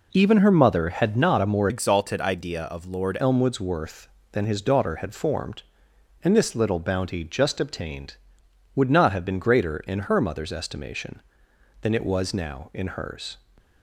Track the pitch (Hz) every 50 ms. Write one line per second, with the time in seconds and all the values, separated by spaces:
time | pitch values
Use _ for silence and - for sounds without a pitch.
0 | _ _ - 190 196 196 226 208 190 214 196 160 135 110 85 85 80 85 - -
1 | 120 110 104 117 156 185 156 107 98 104 104 101 101 95 92 110 - 117 101 101
2 | 98 - 110 95 78 98 95 87 85 87 85 82 80 - 82 87 85 92 92 92
3 | 95 95 95 - 139 131 131 127 127 127 120 - 98 90 87 80 78 - - -
4 | - _ _ _ _ _ - 107 104 107 107 98 95 131 135 135 113 87 80 -
5 | - 98 - - - 156 127 - - - 113 - _ _ _ _ _ _ _ _
6 | _ _ _ _ - 165 208 226 - - - 120 110 98 92 85 82 98 95 92
7 | 92 90 - 87 80 78 - - 135 151 - - 156 143 - - 87 80 71 -
8 | 139 - - _ _ _ _ _ _ _ _ _ _ _ _ - - 127 139 170
9 | 170 113 98 92 87 98 95 95 - 113 120 127 95 80 76 - - - 95 101
10 | 98 - 220 202 123 87 76 - 78 - 87 80 - - - - 67 57 55 -
11 | - - - - _ _ _ _ _ _ _ _ _ _ _ - - 110 110 113
12 | - 92 92 92 95 - - 98 82 73 69 67 87 - - - 95 92 - -
13 | - - - - - - - _ _ _ _ _ _ _ _ _